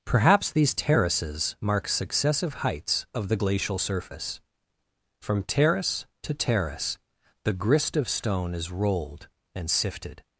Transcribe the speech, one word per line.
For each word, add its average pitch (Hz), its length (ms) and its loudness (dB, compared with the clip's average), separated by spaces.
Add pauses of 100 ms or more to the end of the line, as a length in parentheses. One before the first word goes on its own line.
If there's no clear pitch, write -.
Perhaps 175 460 4
these 151 220 2
terraces 87 880 0
mark 101 260 0
successive - 680 -2
heights - 580 -2
of 104 160 -2
the 107 80 2
glacial 98 440 0
surface. - 640 -4 (800)
From 104 220 0
terrace 165 640 0 (160)
to - 120 -6
terrace 87 640 -2 (460)
the 107 100 0
grist 110 420 0
of 139 120 0
stone 90 460 -2
is 85 180 -6
rolled 87 560 -2 (260)
and 87 160 -4
sifted. - 540 -4 (160)